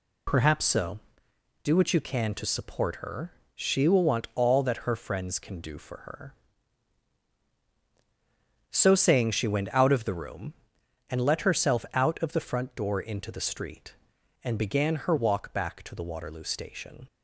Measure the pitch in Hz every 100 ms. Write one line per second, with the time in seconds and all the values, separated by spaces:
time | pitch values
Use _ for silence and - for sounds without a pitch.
0 | _ _ - 131 139 156 - 117 87 101
1 | - _ _ _ _ _ - 170 180 160
2 | - 127 110 101 107 - - - 95 -
3 | 85 90 170 _ _ - - - 147 190
4 | 170 117 - - 120 135 131 117 - 117
5 | - 95 92 - - 92 82 73 - -
6 | - - 139 _ _ _ _ _ _ _
7 | _ _ _ _ _ _ _ _ _ _
8 | _ _ _ _ _ _ _ - 190 190
9 | - 131 113 107 113 101 98 131 131 135
10 | 110 87 69 76 135 - _ _ _ _
11 | _ 127 127 165 196 170 151 120 - 127
12 | 135 - 151 156 - 123 131 - 101 101
13 | - 104 - - - - 85 78 - -
14 | _ _ _ _ 131 110 104 139 151 160
15 | - 156 113 101 - - 85 - - 104
16 | 85 82 80 80 76 - 85 - - -
17 | 135 _